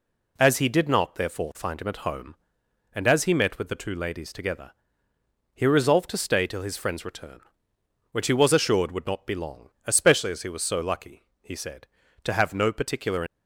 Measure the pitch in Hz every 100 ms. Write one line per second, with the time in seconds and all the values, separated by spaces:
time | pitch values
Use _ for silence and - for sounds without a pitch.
0 | _ _ _ _ 135 127 135 151 147 123
1 | 85 - 87 - 78 - 92 78 98 101
2 | 92 71 64 - _ _ _ _ _ 110
3 | 101 156 - 165 98 - 98 - - 87
4 | 85 85 78 - 95 82 65 _ _ _
5 | _ _ _ _ _ _ 127 151 131 160
6 | - 202 - 101 92 101 98 90 104 82
7 | 92 - 76 65 _ _ _ _ _ _
8 | _ 117 - 131 143 156 - 101 82 90
9 | 98 98 - 92 80 62 58 _ - -
10 | 180 147 104 85 92 82 - 92 87 87
11 | 87 - _ _ - 85 - 67 - _
12 | _ _ - 107 101 98 107 - - -
13 | - 92 85 _